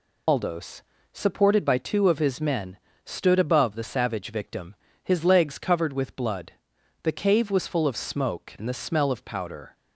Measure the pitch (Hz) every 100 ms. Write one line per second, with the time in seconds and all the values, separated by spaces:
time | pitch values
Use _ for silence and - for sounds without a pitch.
0 | _ _ - 135 104 85 - - _ _
1 | _ - 202 - 202 202 139 127 - 208
2 | 196 147 147 127 151 123 95 95 _ _
3 | - - 180 180 156 156 123 104 113 131
4 | 123 110 107 107 - 104 87 - _ _
5 | - 175 165 185 156 - - 170 160 135
6 | 131 - 120 95 85 _ _ _ _ _
7 | 160 156 202 214 208 196 - 170 156 127
8 | - 143 131 87 - - 113 123 - 160
9 | 143 123 - 101 87 78 69 _ _